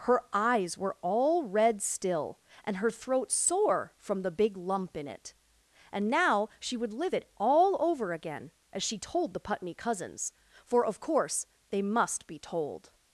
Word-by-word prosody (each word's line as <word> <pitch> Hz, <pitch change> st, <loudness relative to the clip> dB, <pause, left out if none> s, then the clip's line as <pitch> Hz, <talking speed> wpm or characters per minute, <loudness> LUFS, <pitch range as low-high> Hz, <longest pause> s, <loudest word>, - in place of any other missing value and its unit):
Her 245 Hz, 0 st, +4 dB
eyes 205 Hz, -5 st, +2 dB
were 195 Hz, 0 st, -3 dB
all 265 Hz, -, +3 dB
red 215 Hz, -1 st, +3 dB
still, 180 Hz, -6 st, -2 dB, 0.3 s
and 210 Hz, -2 st, -3 dB
her 230 Hz, +4 st, +2 dB
throat 260 Hz, -, -2 dB
sore 380 Hz, +4 st, +3 dB
from 200 Hz, -3 st, -4 dB
the 185 Hz, -, -1 dB
big 210 Hz, +3 st, +1 dB
lump 185 Hz, -1 st, -4 dB
in 150 Hz, -2 st, -7 dB
it. -, -, -13 dB, 0.6 s
And 205 Hz, +1 st, -1 dB
now 295 Hz, -9 st, +4 dB
she 250 Hz, -, -4 dB
would 240 Hz, -2 st, -4 dB
live 345 Hz, -, -2 dB
it -, -, -2 dB
all 355 Hz, +7 st, +5 dB
over 245 Hz, -, +1 dB
again 155 Hz, -4 st, -9 dB, 0.2 s
as 195 Hz, -, -6 dB
she 220 Hz, +1 st, 0 dB
told 335 Hz, -, -3 dB
the -, -, -7 dB
Putney 180 Hz, -5 st, -5 dB
cousins. 230 Hz, +4 st, -4 dB, 0.3 s
For 240 Hz, -1 st, +3 dB
of 220 Hz, -4 st, -4 dB
course 320 Hz, -, +1 dB, 0.2 s
they 200 Hz, -3 st, -1 dB
must 215 Hz, +4 st, +1 dB
be 160 Hz, -4 st, -13 dB
told. 165 Hz, -5 st, -6 dB
215 Hz, 175 wpm, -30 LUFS, 185-250 Hz, 0.6 s, all